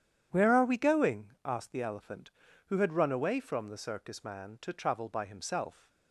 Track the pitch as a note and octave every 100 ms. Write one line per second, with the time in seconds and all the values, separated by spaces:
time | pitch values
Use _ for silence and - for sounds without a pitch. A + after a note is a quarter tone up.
0 | _ _ _ F3+ G#3+ B3 B3+ B3 C#4+ D#4
1 | G3+ G#2+ G#2+ _ - A#2 - C3 A#2+ G#2
2 | _ G#2 - _ _ _ _ F#3+ G3 D#3+
3 | D3+ C3 D#3 C4 - B2+ G#2+ G#2 - G#2
4 | - G#2+ A2+ G2 G2 A2 - - D#3 A#2
5 | A2+ A2 G#2 G2+ - F3 A#2 _ _ _
6 | _